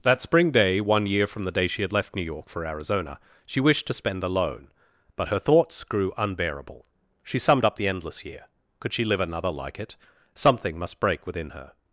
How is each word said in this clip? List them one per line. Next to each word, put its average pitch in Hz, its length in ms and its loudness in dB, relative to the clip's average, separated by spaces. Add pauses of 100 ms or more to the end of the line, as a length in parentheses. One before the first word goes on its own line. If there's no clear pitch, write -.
That 127 180 4
spring 170 280 4
day, 101 320 4
one 104 240 2
year 101 220 2
from 104 160 -10
the 92 80 -2
day 92 160 0
she - 160 -4
had 95 100 -4
left 101 220 -2
New 95 80 -4
York 76 260 -8
for 82 160 -8
Arizona, 78 540 -4 (260)
she - 140 -4
wished 143 280 2
to - 60 -2
spend 95 300 -4
alone. 87 460 -2 (460)
But 92 120 -4
her 101 120 0
thoughts - 440 2
grew 98 340 -2
unbearable. 85 680 -6 (400)
She - 140 -4
summed 131 260 4
up 107 100 2
the 101 140 -2
endless 87 360 -6
year. - 180 -14 (360)
Could - 140 -6
she 120 100 -2
live 104 180 0
another 85 300 -2
like 69 280 -8
it? - 180 -12 (380)
Something 101 440 2
must - 220 -6
break 92 260 0
within 82 240 -8
her. 67 220 -16 (200)